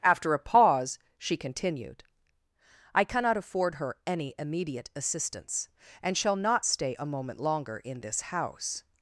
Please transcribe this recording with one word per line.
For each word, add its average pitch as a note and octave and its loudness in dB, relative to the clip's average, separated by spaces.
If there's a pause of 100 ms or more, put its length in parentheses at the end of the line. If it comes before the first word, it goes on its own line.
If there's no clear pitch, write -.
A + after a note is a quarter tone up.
After E3+ 6
a C#3+ 2
pause, C#3+ 6 (180)
she - -2
continued: C#3 -6 (920)
"I G3 4
cannot A#3 2
afford F3+ -2
her C#3 -6 (100)
any E3 -4
immediate D3+ -6
assistance, - -6 (340)
and F#3 -2
shall G3+ 2
not G#3+ 0
stay C3 -2
a C#3+ -6
moment C3+ -6
longer C#3+ -2
in B2+ -10
this A2 -6
house. - -6 (180)